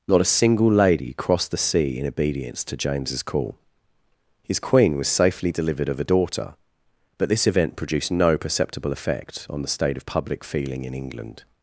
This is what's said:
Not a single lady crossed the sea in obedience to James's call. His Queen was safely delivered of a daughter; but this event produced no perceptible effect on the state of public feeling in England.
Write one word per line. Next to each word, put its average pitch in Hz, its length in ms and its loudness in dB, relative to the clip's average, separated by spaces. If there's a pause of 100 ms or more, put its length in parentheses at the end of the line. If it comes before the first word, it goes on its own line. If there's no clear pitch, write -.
Not 92 140 6
a 90 40 4
single 113 460 4
lady 92 420 4
crossed - 380 0
the - 60 -4
sea 69 400 0
in 67 80 -4
obedience 69 600 -4
to 69 120 -8
James's 67 460 -4
call. 62 340 -4 (840)
His - 160 -4
Queen 98 380 4
was 69 100 -2
safely 90 440 2
delivered 76 380 -2
of 67 100 -4
a 71 40 -2
daughter; 87 520 0 (640)
but 85 120 -2
this 110 180 2
event 90 280 2
produced 76 360 -2
no 87 260 4
perceptible - 540 -4
effect - 580 -6
on 73 120 -6
the 69 60 -4
state 69 300 -2
of 64 100 -14
public 73 380 -4
feeling 67 420 -6
in 64 100 -8
England. 60 480 -10 (200)